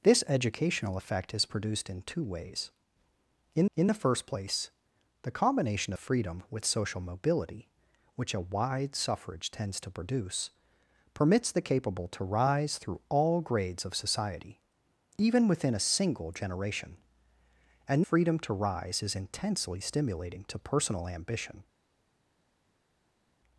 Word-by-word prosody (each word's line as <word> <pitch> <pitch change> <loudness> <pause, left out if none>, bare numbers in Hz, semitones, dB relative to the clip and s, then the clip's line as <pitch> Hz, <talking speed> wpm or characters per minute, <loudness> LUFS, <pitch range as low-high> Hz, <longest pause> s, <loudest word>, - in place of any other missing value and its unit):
This 230 +4 +9
educational 125 - +1
effect 95 -1 -4
is 110 -2 +4
produced 110 0 -3
in 90 -1 -9
two 165 - -5
ways: 85 - -6 0.8
In 165 +5 +5
In 165 +5 +4
the 215 0 +1
first 125 -3 +3
place, 95 -1 -2 0.5
the - - -5
combination 100 -2 +2
freedom 95 -4 -2
with 110 0 -8
social 100 -4 +1
mobility, 90 +1 -2 0.5
which - - -3
a - - -1
wide 130 +9 -2
suffrage - - -2
tends 100 -4 -5
to 100 - -10
produce, 95 +2 -3 0.6
permits 220 +12 +5
the 175 - +2
capable 115 - -1
to 95 - -7
rise 140 +9 +2
through - - -8
all 160 +4 +4
grades 95 - -1
of 95 -2 -9
society, 105 +1 -2 0.6
even 230 +3 +6
within 150 - +3
a 100 - +2
single 130 - +2
generation; 100 +2 -5 0.9
and 140 +4 +4
freedom 170 -2 +4
to 115 - -3
rise 95 -1 -1
is 100 - 0
intensely 95 - -3
stimulating 95 -8 -3
to - - -8
personal 110 - 0
ambition. 90 +6 -6
110 Hz, 130 wpm, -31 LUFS, 95-150 Hz, 0.9 s, This